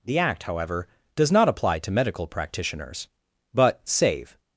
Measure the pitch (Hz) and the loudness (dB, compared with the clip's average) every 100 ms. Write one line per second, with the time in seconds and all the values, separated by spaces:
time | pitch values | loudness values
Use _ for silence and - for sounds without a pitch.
0 | - 151 170 92 - 85 82 87 87 _ | -2 0 0 -2 -6 -4 -4 -6 -8 _
1 | _ - 151 208 208 113 104 82 - 98 | _ 0 4 6 4 2 0 0 0 0
2 | 123 87 82 - 76 - - 78 67 67 | 0 -4 -8 -6 -8 -6 -8 -8 -12 -12
3 | - _ _ _ _ 117 127 - - - | -16 _ _ _ _ 4 4 2 -6 0
4 | 135 71 58 _ _ | 2 0 -10 _ _